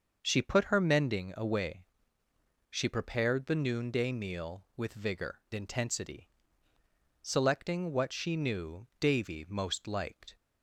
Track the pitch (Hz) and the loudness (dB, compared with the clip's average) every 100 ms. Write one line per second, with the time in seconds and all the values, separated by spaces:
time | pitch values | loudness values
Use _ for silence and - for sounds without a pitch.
0 | _ _ - 131 - 196 202 202 175 147 | _ _ 0 2 4 2 4 2 6 4
1 | 143 101 92 - 113 107 90 90 - _ | 4 0 -4 -4 0 0 0 -6 -20 _
2 | _ _ _ _ _ _ _ - 123 117 | _ _ _ _ _ _ _ -2 0 -2
3 | - 123 117 131 135 160 135 117 120 120 | -2 2 2 2 0 0 2 0 0 0
4 | 127 123 98 87 82 95 _ - 113 107 | 0 -2 -4 -4 -6 -10 _ -6 -6 -2
5 | 104 92 80 - _ 107 98 - 120 - | -4 -2 -6 -8 _ -8 -4 -4 -2 -4
6 | 92 73 - _ _ _ _ _ _ _ | -6 -12 -16 _ _ _ _ _ _ _
7 | _ _ - 147 131 147 - 175 180 135 | _ _ 0 4 4 2 -2 -4 0 0
8 | 131 - 170 160 139 101 80 85 117 _ | 0 -2 -2 0 0 0 -4 -10 -16 _
9 | 147 135 107 78 80 101 95 - - 101 | 4 4 0 -8 -4 -2 -2 -2 -2 -4
10 | 85 - - - _ _ | -4 -8 -20 -20 _ _